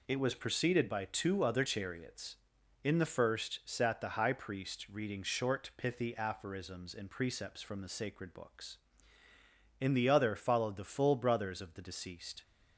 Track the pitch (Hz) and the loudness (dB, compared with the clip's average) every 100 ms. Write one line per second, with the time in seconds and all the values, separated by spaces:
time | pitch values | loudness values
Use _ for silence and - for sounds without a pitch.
0 | - 135 131 - 117 - 160 180 110 104 | 0 2 2 0 -4 2 4 4 4 -2
1 | 95 - 165 196 131 117 135 107 95 85 | -2 0 2 4 4 4 2 0 -2 -6
2 | 85 - - - _ _ _ _ 139 165 | -12 -14 -14 -14 _ _ _ _ 2 2
3 | 160 - 113 113 - - - - 117 113 | 2 2 2 2 -4 -8 -10 0 0 0
4 | 101 110 113 135 - 98 95 - - 101 | -6 0 0 0 -6 -8 -8 -10 -10 -8
5 | 107 98 92 - 123 131 - - 123 120 | -6 -4 -4 -2 0 0 -4 -4 -4 -2
6 | 117 117 110 107 101 95 90 92 90 110 | -4 -2 -4 -4 -6 -8 -8 -12 -12 -12
7 | 98 - 127 - 98 - - 101 92 - | -12 -4 -4 -2 -8 -10 -10 -8 -8 -6
8 | 104 - 92 - 82 - - - _ _ | -6 -6 -12 -12 -16 -14 -16 -16 _ _
9 | _ - - - - _ _ _ 131 131 | _ -20 -20 -20 -20 _ _ _ 0 4
10 | 123 143 120 101 - 120 110 95 98 - | 6 6 6 2 2 4 2 -2 -8 2
11 | 139 139 123 113 98 90 92 87 92 - | 4 6 4 4 2 -4 -10 -10 -10 -10
12 | 92 87 - - _ _ _ | -10 -10 -12 -14 _ _ _